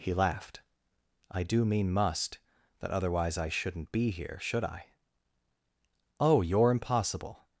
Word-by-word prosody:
He 90 - -2
laughed. 95 -2 -1 0.7
"I 90 - -3
do 115 +7 +2
mean 105 -4 +1
must 90 -4 0 0.4
that - - -6
otherwise 85 -3 -1
I 80 -2 -3
shouldn't 85 -1 -4
be 115 +1 +1
here, 85 -5 -8
should - - -1
I?" - - -7 1.3
"Oh, 150 -2 +6
you're 100 +8 +5
impossible!" 120 -5 -2
95 Hz, 135 wpm, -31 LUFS, 85-115 Hz, 1.3 s, Oh